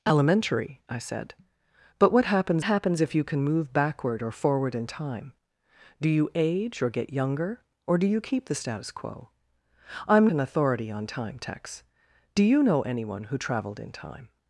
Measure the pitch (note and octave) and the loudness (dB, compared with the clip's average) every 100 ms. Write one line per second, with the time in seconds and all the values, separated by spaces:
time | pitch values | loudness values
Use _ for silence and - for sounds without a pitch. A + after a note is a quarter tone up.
0 | - D3+ C#3+ G3+ - A2+ - C3+ - A#2+ | 4 4 6 4 2 -4 -4 -14 -10 -10
1 | - A#2 A#2 - _ _ _ _ _ _ | -6 -8 -10 -18 _ _ _ _ _ _
2 | G3+ A#3+ B3 G3 F#3+ E3 F3+ G3+ F#3+ E3 | 6 6 4 2 2 0 2 0 2 0
3 | D#3 D#3 C#3+ C#3+ C#3 D#3+ D3+ D3 D3 - | 2 0 0 0 2 0 0 0 0 -2
4 | B2+ A2 A2+ - D3+ C#3 C3+ A#2+ A#2 - | -4 -4 -6 -2 0 2 -2 -4 -8 -8
5 | D3 A#2 C#3 _ _ _ _ _ - _ | -8 -8 -12 _ _ _ _ _ -20 _
6 | D#3 D#3 D3+ E3+ D#3+ F3+ A#3 - B2 A#2+ | 0 2 2 0 0 0 -4 -2 -2 -2
7 | A2+ C3+ C3+ C#3 F3 A#3+ _ _ - F3 | -4 -2 -2 -2 -6 -8 _ _ 0 2
8 | G3 G#3+ - C4 - C#3+ - G#2+ - - | 2 0 -2 -4 -2 -6 -4 -8 -10 -12
9 | A2 - - _ _ _ _ _ - - | -12 -12 -18 _ _ _ _ _ -18 -14
10 | - G#3+ A3 D#3 C3 D#3+ C#3+ A#2+ A2 G#2 | 4 6 6 4 0 0 2 0 -4 -8
11 | G#2+ - A2+ B2 - F#2+ - - _ _ | -8 -6 -8 -8 -10 -12 -14 -18 _ _
12 | _ _ _ - G#3 C#4+ C4+ D3 B2+ B2 | _ _ _ 2 4 4 4 2 0 -4
13 | G#2+ G2 G#2+ C3+ - A#2 G2+ G#2 G#2 - | -4 -8 -6 -6 -2 -4 -4 -10 -12 -12
14 | D2+ - B2 _ | -14 -14 -18 _